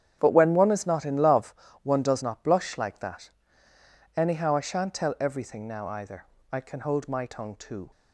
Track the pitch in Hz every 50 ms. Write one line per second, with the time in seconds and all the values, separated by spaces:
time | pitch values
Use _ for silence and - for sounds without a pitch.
0 | _ _ _ _ - 151 - 165 160 165 170 175 196 214 214 196 - 180 165 151
1 | - 147 139 139 151 156 143 117 101 - _ _ - - - - _ 135 139 139
2 | 131 139 135 127 131 120 110 _ _ 151 170 185 - - - - 113 101 - _
3 | - 98 85 - - - _ _ _ _ _ _ _ _ _ _ _ _ _ _
4 | _ _ _ 165 165 175 170 156 170 156 147 147 - - - 185 185 196 - -
5 | 175 151 - _ 139 143 135 139 117 - - 110 107 113 113 107 104 90 107 104
6 | 101 95 98 90 - _ _ _ _ _ - 131 - - - 135 120 151 147 147
7 | 139 - 135 127 127 - - - 110 107 101 _ - - 117 101 90 73 _ _
8 | _ _